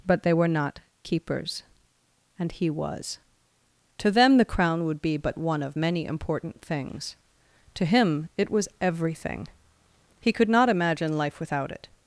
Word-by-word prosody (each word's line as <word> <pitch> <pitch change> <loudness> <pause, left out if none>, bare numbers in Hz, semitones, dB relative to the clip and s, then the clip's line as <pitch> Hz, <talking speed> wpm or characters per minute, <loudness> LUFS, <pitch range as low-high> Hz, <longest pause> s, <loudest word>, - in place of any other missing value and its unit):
But 180 -2 +3
they 175 - +4
were 170 +1 +4
not 150 -4 -1 0.2
Keepers, - - -4 0.7
and 170 -2 -4
he 170 0 -2
was. 155 - -6 0.8
To 210 - +2
them, 255 +4 +8
the 230 - +7
Crown 170 -4 +1
would 155 -2 -3
be 155 -2 0
but 155 +1 -4
one 160 -2 -1
of 145 +3 -7
many 165 0 0
important 160 +1 -6
things; 145 -6 -7 0.6
to 185 - -1
him 165 -7 +3
it 200 +1 +1
was 210 -3 +1
everything. 165 -3 -3 0.7
He 230 - +2
could 230 0 +3
not 235 +2 +6
imagine 165 -5 +1
life 145 -1 -2
without 150 -4 -4
it. - - -14
165 Hz, 160 wpm, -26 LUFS, 155-185 Hz, 0.8 s, them